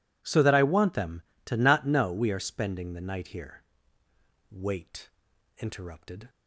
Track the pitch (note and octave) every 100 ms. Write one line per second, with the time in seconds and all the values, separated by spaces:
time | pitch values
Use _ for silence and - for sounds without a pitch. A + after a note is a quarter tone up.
0 | _ _ - D#3+ C#3+ C#3 C#3 F#3+ G3+ C#3+
1 | E2+ E2+ - _ - A#2 B2+ D3+ C3+ D3
2 | G2 F2+ A#2 G2 - - G#2 F#2 F2 E2+
3 | F#2 F#2+ F2+ F2 D2 - _ _ _ _
4 | _ _ _ _ _ G2 G2 F#2+ - -
5 | - _ _ _ _ - A2+ - E2+ D#2
6 | - F#2 A#2 _